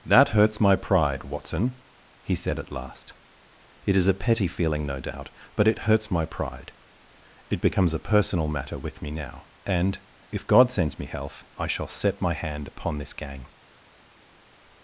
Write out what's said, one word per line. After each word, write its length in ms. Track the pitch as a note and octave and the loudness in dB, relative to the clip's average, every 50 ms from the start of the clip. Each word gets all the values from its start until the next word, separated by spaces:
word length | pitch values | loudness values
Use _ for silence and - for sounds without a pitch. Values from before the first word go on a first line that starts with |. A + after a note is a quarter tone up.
| _ | _
"That 240 | E2+ G2 A#2 C#3+ - | 6 6 6 6 6
hurts 300 | - G#2+ G#2+ G#2+ - - | 6 4 4 4 4 2
my 160 | G#2+ G2 G2 | 4 4 4
pride, 480 | F#2+ - - G2+ F2 D#2 C#2+ C#2 C2 - | 4 2 2 2 4 4 2 -2 -4 -8
Watson," 520 | C#2+ C#2+ - - - - D#2+ G#2+ C3 B2+ - - - _ _ _ _ _ _ _ | -8 -8 -8 -6 -4 -2 -2 -2 -2 -4 -8 -20 -20 _ _ _ _ _ _ _
he 100 | - F#2 | -2 -2
said 240 | E2 - F#2 C#2+ | 0 0 -2 -2
at 140 | D2 C#2+ - | -4 -6 -6
last. 420 | C2+ C2 B1+ C2 - - - - - - - _ - _ - - - - - - - - - | -8 -8 -8 -10 -12 -14 -14 -14 -16 -20 -20 _ -20 _ -20 -20 -20 -20 -20 -20 -20 -4 0
"It 100 | G#2 F#2+ | 2 2
is 120 | F#2+ F2 | 4 4
a 80 | G2 F#2+ | 4 2
petty 320 | - - A#2 A2+ - G2+ | 2 2 0 2 2 0
feeling, 380 | F2 - - F2 D#2 D#2 D2+ D2 | -2 0 0 0 0 0 0 -2
no 140 | C#2+ C2+ C#2 | -4 -4 -6
doubt, 300 | C2 C#2 - D2 C#2 - - - - - - | -6 -8 -8 -8 -12 -14 -16 -20 -20 -8 -2
but 120 | - G#2+ | 2 2
it 180 | A2 G#2+ - - | 2 2 2 2
hurts 240 | A2 G#2+ A2 - - | 2 2 2 2 0
my 160 | F#2 E2 E2 | 0 0 0
pride. 460 | - - - D#2 C2 B1+ C2 - - - _ - _ - - - - - - _ - - - - - | -2 -4 -6 -6 -6 -6 -12 -16 -18 -20 _ -20 _ -20 -20 -20 -20 -20 -20 _ -20 -20 -20 -6 -6
It 100 | G#2+ F2 | -4 0
becomes 320 | - F2+ - G#2 F#2 E2 D#2 | 0 0 2 4 2 2 2
a 60 | D2+ | -2
personal 480 | - - G#2+ G#2 G2 - - F2 D#2+ | -2 2 2 2 4 2 0 0 0
matter 320 | D2+ D2+ C#2+ C#2 - - C#2 | 0 -2 -4 -4 -6 -8 -8
with 220 | C#2 D#2 - - | -8 -8 -8 -8
me 100 | - D2 | -8 -6
now, 340 | D2+ D#2 D2 B1+ - - - - _ _ _ | -6 -6 -8 -8 -12 -16 -20 -20 _ _ _
and, 340 | - F#2+ F2 F2+ G2 F#2+ - - _ - - - _ | -2 0 2 2 0 -2 -4 -12 _ -20 -20 -14 _
if 160 | - G2 - | -8 -8 0
God 240 | - G#2+ A2 B2+ A#2+ | 4 6 6 6 6
sends 260 | - - E2 D2+ - | 2 0 -2 -2 -2
me 80 | - D2+ | -6 -8
health, 400 | - - C#2+ C#2 C#2+ - - - - - | -8 -8 -8 -8 -10 -12 -14 -20 -20 -8
I 120 | - D#2+ | -6 -4
shall 200 | E2 - - D#2 | -4 -4 -4 -4
set 340 | - - - - G2+ F#2+ - | -4 -4 0 0 0 0 0
my 120 | F#2+ F2 E2 | -2 -2 -2
hand 340 | - - D#2 D2+ D2+ D2 | -2 -4 -6 -4 -6 -8
upon 300 | C#2+ - - - F2 D2+ | -8 -10 -6 -6 -4 -4
this 160 | D2 C#2+ - - | -4 -6 -6 -8
gang. 320 | - D2+ C#2 C#2 C2+ B1+ - _ _ _ _ _ _ - _ _ - _ _ _ _ - _ _ - _ _ - _ _ - - _ | -8 -8 -10 -10 -12 -14 -16 _ _ _ _ _ _ -20 _ _ -20 _ _ _ _ -20 _ _ -20 _ _ -20 _ _ -20 -20 _